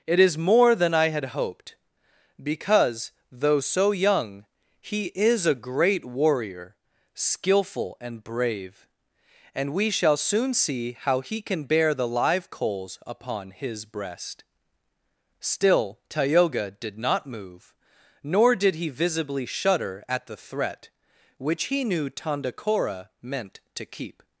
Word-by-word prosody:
It 170 +2 +3
is 185 -4 +7
more 230 +8 +7
than 175 -6 +2
I 160 0 +5
had 150 -5 -5
hoped, - - -5 0.7
because, 150 - +1 0.2
though 145 +3 +2
so 190 +8 +2
young, 180 - 0 0.3
he 210 -4 -4
is 215 0 +3
a 155 - +4
great 135 - +1
warrior, 125 - -1 0.4
skillful 195 +1 0
and 120 -2 -10
brave, 110 -5 -4 0.7
and 140 +1 -3
we 210 +5 +1
shall 155 -7 +4
soon 220 - +1
see 125 - +1
how 130 +1 -1
he 220 +11 -6
can 185 -8 -4
bear 155 +2 +3
the 125 -4 -2
live 120 +10 +1
coals 95 -3 -5
upon 95 -3 -8
his 110 +1 -7
breast." 100 -5 -9 1.0
Still 115 - +2
Tayoga 150 - +2
did 105 +2 -10
not 125 +4 0
move, 100 -9 -13 0.5
nor 215 +12 +5
did 195 -3 +2
he 165 0 -4
visibly 150 -3 -2
shudder 150 - -1
at 125 0 -3
the - - -11
threat, - - -6 0.5
which 155 +5 -1
he 275 0 -1
knew 165 - -2
Tandakora 145 - -3
meant 125 -6 -7
to - - -8
keep. - - -11
145 Hz, 135 wpm, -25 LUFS, 120-185 Hz, 1.0 s, is